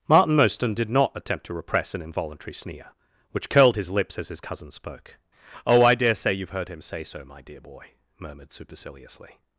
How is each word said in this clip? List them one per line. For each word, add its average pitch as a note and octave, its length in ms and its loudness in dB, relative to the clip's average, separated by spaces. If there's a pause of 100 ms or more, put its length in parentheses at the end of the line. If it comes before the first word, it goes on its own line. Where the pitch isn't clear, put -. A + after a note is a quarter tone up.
Martin D#3 280 6
Mostyn A#2+ 380 2
did A2 160 -2
not C3 260 2
attempt F2 300 -6
to - 80 -10
repress E2 400 -2
an F#2 80 -6
involuntary D#2+ 520 -8
sneer, - 400 -10 (380)
which - 180 -6
curled C3 280 6
his F#2 140 -4
lips G2 280 -2
as F2 100 -8
his E2 120 -8
cousin D#2 320 -10
spoke. - 460 -14 (480)
"Oh, A#2+ 180 8
I A#2+ 100 8
dare A#2 200 2
say G#2 200 0
you've F#2+ 160 -6
heard F#2 180 -6
him E2 140 -12
say E2 220 -8
so, D2 200 -10
my C#2 180 -18
dear C#2+ 180 -18
boy," - 320 -20 (260)
murmured C#2+ 360 -14
superciliously. - 880 -14 (180)